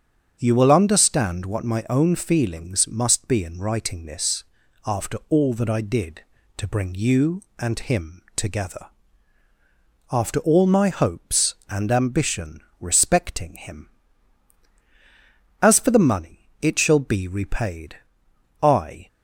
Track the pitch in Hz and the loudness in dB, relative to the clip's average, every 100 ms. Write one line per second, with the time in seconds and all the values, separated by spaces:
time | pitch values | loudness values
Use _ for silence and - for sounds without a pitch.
0 | _ _ _ _ 120 120 131 156 202 208 | _ _ _ _ 2 4 6 6 4 2
1 | - 156 101 87 95 110 120 113 - 127 | 2 0 -2 -4 -6 -6 -4 -4 -2 0
2 | 165 170 - 170 113 82 85 98 - 110 | 2 0 0 0 0 -4 -8 -4 -4 -2
3 | 120 - - 123 82 87 104 110 - 90 | -2 -2 0 -2 -2 -8 -4 -4 -6 -10
4 | 80 76 - - - _ _ _ - 101 | -12 -8 -6 -6 -10 _ _ _ -6 -6
5 | - 113 _ 156 139 113 113 110 104 120 | -6 -10 _ 2 2 0 -2 -2 -2 -4
6 | 80 78 _ _ _ - 98 110 92 92 | -4 -12 _ _ _ -10 -4 -4 -4 -2
7 | 113 131 151 180 _ - 117 113 - 117 | 0 2 2 -2 _ -8 -6 -4 -2 -4
8 | 80 90 _ - 104 104 92 - - _ | -4 -18 _ -6 -4 -4 -8 -12 -18 _
9 | _ _ _ _ _ _ _ _ _ _ | _ _ _ _ _ _ _ _ _ _
10 | _ 127 113 147 160 165 190 196 202 - | _ -4 -2 -2 2 4 4 4 2 0
11 | 110 85 _ - - - - 101 104 123 | -2 -2 _ -2 -2 -6 -8 -6 0 0
12 | 127 127 - - 80 73 _ _ 90 - | 2 -2 -4 -6 -10 -16 _ _ -2 0
13 | - 175 - - 82 - - 76 71 _ | 2 2 0 -10 -12 -14 -16 -16 -18 _
14 | _ _ _ _ _ _ _ _ _ _ | _ _ _ _ _ _ _ _ _ _
15 | _ _ _ _ _ _ 208 214 - 233 | _ _ _ _ _ _ 4 6 4 4
16 | 151 95 80 - _ _ 151 156 - 151 | 4 2 -4 -20 _ _ -2 0 4 2
17 | 131 104 90 98 98 - 110 82 78 - | 2 -4 -2 -6 -4 -2 -2 -6 -16 -20
18 | _ _ _ _ _ _ 151 123 76 - | _ _ _ _ _ _ 4 4 0 -16
19 | - _ | -20 _